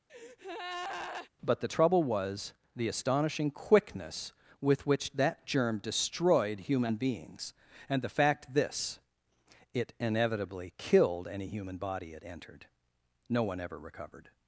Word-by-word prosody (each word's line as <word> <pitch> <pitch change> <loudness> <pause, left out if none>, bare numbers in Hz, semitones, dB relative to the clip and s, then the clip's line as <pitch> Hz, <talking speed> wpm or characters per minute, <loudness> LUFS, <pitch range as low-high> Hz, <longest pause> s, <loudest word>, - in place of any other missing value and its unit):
But - - +1
the - - -3
trouble 170 +2 +5
was 100 -6 -3 0.2
the 115 -2 -1
astonishing 145 +5 0
quickness 120 - +2 0.3
with 140 0 +3
which 140 -1 +1
that 135 +4 0
germ 115 -6 +1
destroyed 105 - +2
human 120 -1 0
beings, 130 -1 -5 0.3
and 135 -2 0
the 120 - -3
fact 145 -2 +2
this 145 - 0 0.7
it - - -3
inevitably 110 -6 -1
killed 90 - +4
any 100 -1 -7
human 95 -2 -8
body 95 -3 -6
it 80 - -15
entered. - - -15 0.6
No 120 0 +2
one 90 -4 -4
ever 90 - -8
recovered. - - -15
115 Hz, 125 wpm, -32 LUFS, 95-140 Hz, 0.7 s, trouble